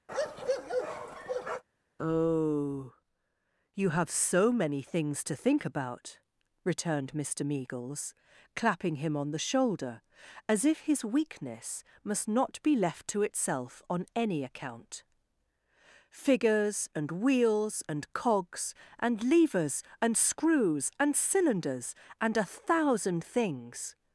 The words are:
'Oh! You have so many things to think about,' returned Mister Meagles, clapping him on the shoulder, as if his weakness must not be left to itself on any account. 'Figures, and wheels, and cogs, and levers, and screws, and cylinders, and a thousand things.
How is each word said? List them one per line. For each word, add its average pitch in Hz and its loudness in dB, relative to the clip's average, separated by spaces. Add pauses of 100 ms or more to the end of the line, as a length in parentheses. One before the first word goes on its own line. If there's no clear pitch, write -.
(2000)
'Oh! 156 0 (800)
You 190 2
have 160 0
so 196 4
many 156 0
things 147 -2
to 139 -4
think 285 2
about,' 131 -8 (460)
returned 151 -2
Mister 147 -4
Meagles, 135 -6 (420)
clapping 185 0
him 147 -2
on 147 -2
the 156 -4
shoulder, 175 0 (480)
as 214 2
if 311 2
his 294 2
weakness 202 -4 (180)
must 202 -4
not 226 0
be 302 4
left 180 0
to 208 -2
itself 139 -4
on 175 -2 (100)
any 202 0
account. 120 -12 (1040)
'Figures, 214 2
and 151 -2
wheels, 214 2
and 151 -4
cogs, - -2 (240)
and 226 0
levers, 247 4 (180)
and 233 2
screws, 220 2
and 285 2
cylinders, 180 2 (240)
and 220 0
a 202 2
thousand 247 0
things. 135 -4 (200)